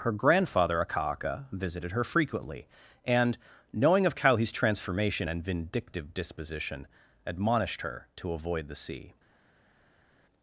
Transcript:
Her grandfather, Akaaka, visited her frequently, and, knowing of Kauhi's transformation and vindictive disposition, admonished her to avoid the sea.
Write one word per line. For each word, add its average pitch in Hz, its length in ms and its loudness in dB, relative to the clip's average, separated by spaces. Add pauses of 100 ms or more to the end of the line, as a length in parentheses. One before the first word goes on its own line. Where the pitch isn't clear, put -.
Her 120 100 0
grandfather, 104 680 4
Akaaka, 76 680 -2
visited 87 400 -4
her 117 120 0
frequently, 85 640 -2 (380)
and, 123 320 4 (340)
knowing 175 360 4
of - 80 0
Kauhi's 113 360 4
transformation 101 800 0
and 85 160 -4
vindictive 85 720 -4
disposition, 78 720 -6 (400)
admonished 98 560 0
her 62 360 -10
to 90 120 -6
avoid 82 380 -4
the 73 80 -10
sea. - 380 -8 (1300)